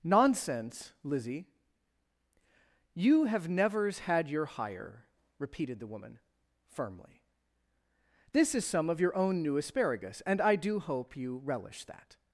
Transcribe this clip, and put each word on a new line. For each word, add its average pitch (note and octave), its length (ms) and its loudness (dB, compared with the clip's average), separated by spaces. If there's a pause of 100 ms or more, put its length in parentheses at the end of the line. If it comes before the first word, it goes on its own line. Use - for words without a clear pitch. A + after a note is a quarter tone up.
"Nonsense, E3 880 2 (100)
Lizzie!" C#3 440 -4 (1500)
"You C#4+ 320 6
have G#3+ 220 0
nevers G3+ 520 0
had E3 300 0
your D3+ 160 0
hire," G#2+ 600 -8 (320)
repeated C3+ 420 -6
the A#2 80 -10
woman, A2 320 -14 (480)
firmly. - 560 -10 (1080)
"This D#4 240 4
is A3+ 100 0
some D#3+ 240 0
of E3 100 -2
your F3+ 160 2
own F#3 280 2
new D3 160 0
asparagus, B2 640 -2
and G3 180 0
I G#3 160 4
do G3+ 240 -2
hope C3 360 -4
you B2+ 220 -6
relish B2 460 -6
that." - 320 -18 (180)